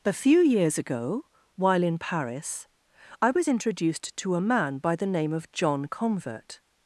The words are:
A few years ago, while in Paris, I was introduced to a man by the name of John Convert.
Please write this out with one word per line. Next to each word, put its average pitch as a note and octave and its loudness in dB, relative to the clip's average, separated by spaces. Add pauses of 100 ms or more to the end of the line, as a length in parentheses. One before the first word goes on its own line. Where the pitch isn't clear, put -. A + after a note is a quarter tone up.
A G3+ 2
few D4 6
years G#3+ 4
ago, C#3 -4 (320)
while F#3 4
in E3 0
Paris, C#3+ -6 (560)
I A#3 4
was E4 0
introduced F#3 -2
to F#3 -2
a E3+ 0
man F#3 0
by E3 0
the G3 -4
name D#3 0
of D#3+ -6
John C#3+ -2
Convert. E3+ -6 (240)